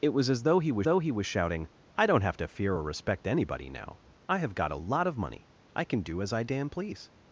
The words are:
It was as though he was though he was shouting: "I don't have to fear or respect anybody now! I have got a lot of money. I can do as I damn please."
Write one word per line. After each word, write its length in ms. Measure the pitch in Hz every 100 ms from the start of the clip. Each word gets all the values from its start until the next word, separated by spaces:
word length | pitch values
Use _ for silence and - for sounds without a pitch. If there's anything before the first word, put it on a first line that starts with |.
It 120 | 147
was 180 | 139 127
as 120 | 127
though 140 | 131 180
he 140 | 156
was 160 | 110
though 140 | 123 180
he 140 | 160
was 160 | 110 98
shouting: 420 | 101 85 82 78 - - -
"I 80 | 214
don't 160 | 151
have 160 | 95 -
to 100 | 80
fear 260 | - 98
or 120 | 90
respect 420 | 76 73 - 95 95
anybody 440 | 156 - 65 67
now! 280 | 123 - - - - -
I 100 | 190
have 160 | 147
got 160 | 95 78
a 120 | 73
lot 260 | 85 147 180
of 100 | 135
money. 300 | 76 55 - - -
I 100 | -
can 180 | 170 120
do 200 | 82 85
as 100 | 101
I 120 | 113
damn 260 | 117 135 143
please." 400 | - 202 - - - -